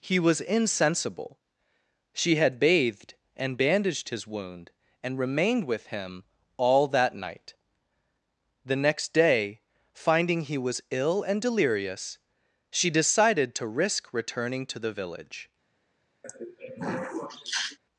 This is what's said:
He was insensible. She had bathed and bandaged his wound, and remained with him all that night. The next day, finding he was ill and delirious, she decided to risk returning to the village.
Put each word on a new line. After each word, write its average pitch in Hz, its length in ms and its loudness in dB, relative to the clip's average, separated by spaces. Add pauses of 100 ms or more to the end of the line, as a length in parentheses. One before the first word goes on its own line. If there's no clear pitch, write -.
He 185 180 0
was 165 220 4
insensible. 175 960 0 (720)
She 170 240 2
had 139 240 4
bathed 143 540 4 (240)
and 131 200 -4
bandaged 165 520 2
his 113 160 -6
wound, 92 460 -10 (320)
and 131 140 -4
remained 156 480 0
with 117 220 -4
him 92 360 -8 (340)
all 131 300 4
that 127 280 2
night. 92 380 -12 (1120)
The 131 100 0
next 143 380 0
day, 120 480 4 (320)
finding 170 480 2
he 147 160 -4
was 123 240 -4 (100)
ill 151 320 0
and 202 180 -2
delirious, 117 760 0 (500)
she - 200 0
decided 160 680 2
to 123 120 -6
risk 147 460 -4
returning 123 540 -4
to - 120 -10
the 110 120 -4
village. 87 600 -10 (2500)